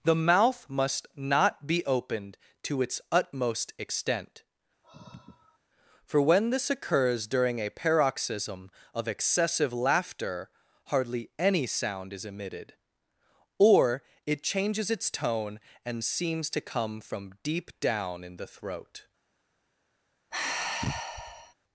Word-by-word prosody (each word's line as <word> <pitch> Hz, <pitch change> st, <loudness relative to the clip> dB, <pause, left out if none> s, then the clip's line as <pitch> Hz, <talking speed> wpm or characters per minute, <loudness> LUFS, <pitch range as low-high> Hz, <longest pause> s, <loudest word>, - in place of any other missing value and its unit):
The 165 Hz, 0 st, +5 dB
mouth 200 Hz, +10 st, +4 dB
must 135 Hz, -1 st, 0 dB
not 140 Hz, +1 st, +2 dB
be 170 Hz, +1 st, +1 dB
opened 115 Hz, -7 st, -2 dB, 0.3 s
to 140 Hz, -3 st, -1 dB
its 125 Hz, -1 st, -1 dB
utmost 130 Hz, -9 st, +1 dB
extent, -, -, -3 dB, 1.6 s
for 145 Hz, -1 st, +2 dB
when 185 Hz, +10 st, +5 dB
this 265 Hz, +3 st, +1 dB
occurs 125 Hz, -, +1 dB
during 125 Hz, -1 st, +1 dB
a 105 Hz, -1 st, -2 dB
paroxysm 105 Hz, -, 0 dB, 0.2 s
of 115 Hz, 0 st, -4 dB
excessive 155 Hz, -, +3 dB
laughter 120 Hz, -, -1 dB, 0.4 s
hardly 125 Hz, -4 st, -2 dB
any 175 Hz, -5 st, +3 dB
sound 95 Hz, -3 st, -2 dB
is 95 Hz, +1 st, -7 dB
emitted; 100 Hz, -2 st, -10 dB, 0.8 s
or 140 Hz, -, +7 dB, 0.2 s
it 150 Hz, -1 st, -1 dB
changes 210 Hz, +4 st, 0 dB
its 225 Hz, -, +3 dB
tone 110 Hz, -2 st, -2 dB, 0.3 s
and 115 Hz, -2 st, -3 dB
seems 160 Hz, 0 st, 0 dB
to 150 Hz, -, -1 dB
come 110 Hz, -5 st, -4 dB
from 100 Hz, -2 st, -9 dB
deep 165 Hz, +4 st, -4 dB
down 90 Hz, -5 st, -2 dB
in 90 Hz, 0 st, -13 dB
the -, -, -9 dB
throat. -, -, -11 dB
130 Hz, 110 wpm, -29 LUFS, 110-165 Hz, 1.6 s, or